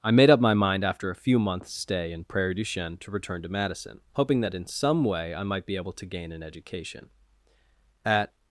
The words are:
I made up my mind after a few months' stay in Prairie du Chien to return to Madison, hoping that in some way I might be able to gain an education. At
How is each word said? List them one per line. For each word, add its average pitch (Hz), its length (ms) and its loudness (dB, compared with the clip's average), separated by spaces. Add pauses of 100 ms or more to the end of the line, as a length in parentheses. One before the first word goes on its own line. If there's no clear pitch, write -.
I 110 60 2
made 131 220 10
up 139 80 8
my 113 160 6
mind 98 280 2
after 95 280 -4
a 87 40 -8
few 127 220 2
months' 95 380 -2
stay 87 360 -4
in 82 120 -10
Prairie 92 320 -2
du 107 80 -4
Chien 85 340 -6
to - 140 -16
return 95 320 -6
to 85 60 -10
Madison, 98 500 -6 (140)
hoping 139 280 2
that 95 140 -2
in 90 100 -8
some 151 400 0
way 85 300 -2
I 90 80 -8
might 98 240 -4
be 98 80 -4
able 92 180 -8
to - 140 -14
gain 87 240 -8
an 82 100 -10
education. 80 680 -14 (920)
At 104 280 2 (180)